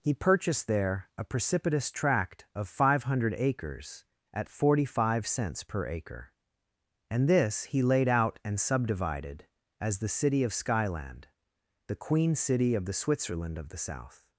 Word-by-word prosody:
He 150 -2 +1
purchased 180 0 +2
there 95 -3 -1
a 115 - -6
precipitous 150 - 0
tract - - 0
of 105 -1 -5
five 140 +4 +3
hundred 120 -4 0
acres 120 - -4 0.3
at - - -5
forty 145 0 +3
five 115 -3 0
cents - - -2
per - - -5
acre; 65 -6 -10 0.8
and 130 +6 +2
this 170 - +4
he 135 -2 0
laid 130 +1 +4
out 120 -2 +3
and 105 -2 -3
subdivided 95 - -2 0.3
as 105 -2 -2
the 110 - -3
city 140 +1 +2
of 120 -5 -1
Skyland, 85 - -2 0.6
the - - -6
Queen 160 +1 +2
City 125 -4 +2
of 95 -4 -3
the 100 -1 -2
Switzerland 85 - -2
of 80 - -10
the - - -7
South. - - -10
115 Hz, 155 wpm, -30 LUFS, 95-135 Hz, 0.8 s, this